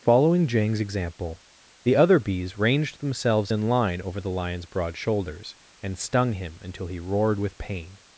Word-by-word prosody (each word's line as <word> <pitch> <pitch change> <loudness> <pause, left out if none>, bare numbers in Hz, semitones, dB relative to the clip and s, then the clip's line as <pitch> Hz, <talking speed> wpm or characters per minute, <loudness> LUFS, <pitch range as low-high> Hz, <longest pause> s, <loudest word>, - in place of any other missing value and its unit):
Following 155 +8 +5
Jang's 110 -3 +1
example, 90 -5 -6 0.4
the 125 +1 +4
other 175 +6 +8
bees 95 - -4
ranged 135 +8 +1
themselves 115 -6 0
in 105 -1 0
line 110 -6 +1
over 95 +2 -7
the 95 - -5
lion's 90 -1 -5
broad 85 -2 -5
shoulders, 100 -7 -4 0.3
and 95 -1 -6
stung 125 +6 +1
him 90 -5 -7
until 95 0 -10
he 90 -1 -8
roared 100 +3 0
with 100 -1 -5
pain. 95 0 -10
100 Hz, 170 wpm, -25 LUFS, 90-120 Hz, 0.4 s, other